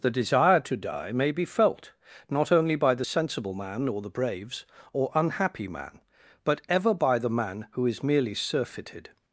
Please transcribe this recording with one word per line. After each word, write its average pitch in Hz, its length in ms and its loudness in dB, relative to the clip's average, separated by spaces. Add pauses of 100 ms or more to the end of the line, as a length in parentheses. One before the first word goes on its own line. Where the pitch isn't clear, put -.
The 127 100 2
desire 135 500 4
to - 140 -4
die 87 360 -8
may 131 200 0
be 165 140 -2
felt, - 480 0 (360)
not 143 220 0
only 160 240 4
by 143 200 4
the 123 100 -4
sensible 135 500 -2
man 101 360 -4
or 104 120 -4
the 104 80 -10
braves 113 560 -6 (280)
or 135 200 0
unhappy 156 540 0
man, 71 340 -12 (440)
but 147 240 2
ever 185 260 2
by 131 240 2
the 120 100 0
man 110 440 -4
who 127 120 -2
is 117 180 0
merely 139 300 2
surfeited." - 800 -6 (220)